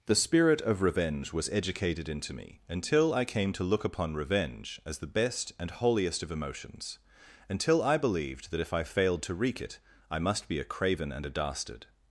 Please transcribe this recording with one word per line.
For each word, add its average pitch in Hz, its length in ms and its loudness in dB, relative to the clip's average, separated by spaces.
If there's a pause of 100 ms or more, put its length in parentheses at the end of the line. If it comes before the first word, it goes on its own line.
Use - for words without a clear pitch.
"The 107 80 6
spirit 165 460 6
of 98 200 2
revenge 82 500 2
was 80 180 -2
educated 87 600 -2
into 76 240 -6
me 53 340 -14
until 151 460 2
I 123 100 2
came 98 300 0
to 98 100 -4
look 95 200 2
upon 82 320 -2
revenge 76 680 -2
as 78 140 -8
the - 80 -8
best 113 540 -2
and 87 100 -4
holiest 107 540 0
of 82 80 -8
emotions; - 680 -8 (500)
until 151 360 2
I 143 140 4
believed 82 520 -2
that 82 100 -2
if 82 140 -2
I 82 100 0
failed 90 400 2
to 92 120 -4
wreak 113 260 -2
it - 180 -10 (300)
I 80 80 -2
must 92 300 0
be 78 120 -2
a 67 40 -4
craven 82 480 -2
and 69 140 -6
a 71 40 -6
dastard. 69 560 -6 (240)